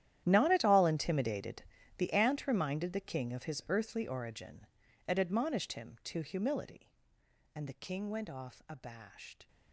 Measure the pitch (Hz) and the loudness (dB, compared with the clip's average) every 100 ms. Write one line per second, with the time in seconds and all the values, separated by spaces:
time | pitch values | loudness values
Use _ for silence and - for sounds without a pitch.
0 | _ _ - 196 302 370 220 196 175 156 | _ _ 4 6 6 4 8 8 8 4
1 | - 156 117 104 98 - - - - - | 2 2 0 -2 -6 -10 -16 -20 -20 -4
2 | 180 190 226 285 - 220 143 151 175 196 | 0 2 2 2 0 0 0 -2 -2 -4
3 | - 160 120 123 - 147 - 196 220 226 | -4 -4 -2 -4 -6 -6 0 -2 0 -6
4 | - 131 117 110 - - - _ _ _ | -4 -4 -6 -8 -14 -16 -20 _ _ _
5 | - 180 180 208 294 240 - - 117 120 | -2 0 2 2 0 -2 -4 -8 -10 -12
6 | - 170 156 185 226 294 - - - _ | -6 -6 -4 -2 0 -2 -6 -14 -20 _
7 | _ _ _ _ _ 151 143 - - 185 | _ _ _ _ _ -10 -8 -10 -8 -6
8 | 208 214 208 131 127 - - 147 123 117 | -4 -4 -6 -8 -10 -14 -14 -12 -12 -14
9 | 101 - - - - _ _ | -16 -16 -18 -18 -20 _ _